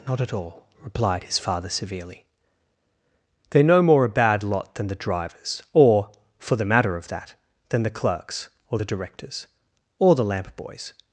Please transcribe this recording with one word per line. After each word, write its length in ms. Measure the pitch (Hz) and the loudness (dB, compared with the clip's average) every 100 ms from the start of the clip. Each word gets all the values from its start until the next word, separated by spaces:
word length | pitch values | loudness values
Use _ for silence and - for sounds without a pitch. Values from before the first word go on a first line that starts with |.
| - | -6
"Not 140 | 127 | -4
at 120 | 127 | -4
all," 320 | 104 85 - _ _ | -6 -8 -16 _ _
replied 420 | 117 - 107 90 | -12 -2 -2 -2
his 140 | - - | -6 -6
father 320 | - 98 92 | -4 -6 -6
severely. 560 | - 98 95 87 - _ _ _ _ _ _ _ _ _ _ _ _ _ | -8 -8 -10 -12 -18 _ _ _ _ _ _ _ _ _ _ _ _ _
"They're 120 | 147 | 4
no 180 | 151 180 | 6 4
more 220 | 175 147 | 6 4
a 40 | 123 | 4
bad 340 | 104 113 104 | 2 2 2
lot 320 | 101 98 - | -2 -4 -6
than 120 | - 101 | -8 -8
the 80 | |
drivers, 680 | 98 - 87 85 - - - _ | -6 -6 -6 -6 -12 -14 -14 _
or, 360 | 165 131 104 98 _ _ _ | 6 6 6 0 _ _ _
for 160 | - | -4
the 100 | 120 | -2
matter 300 | 101 117 110 85 | 2 2 2 -4
of 100 | - | -8
that, 260 | 87 - _ _ _ _ | -14 -14 _ _ _ _
than 140 | 123 | -4
the 60 | 110 | -4
clerks 600 | 104 113 85 - - - _ _ | -2 -2 -2 -8 -14 -14 _ _
or 100 | 113 | -6
the 80 | |
directors, 640 | 104 98 90 - - - - _ _ _ _ _ | -4 -6 -8 -14 -16 -16 -18 _ _ _ _ _
or 160 | 185 | 4
the 100 | 143 | 4
lamp 300 | 104 95 92 | 2 -4 -8
boys. 380 | - - - - _ _ | -14 -16 -14 -18 _ _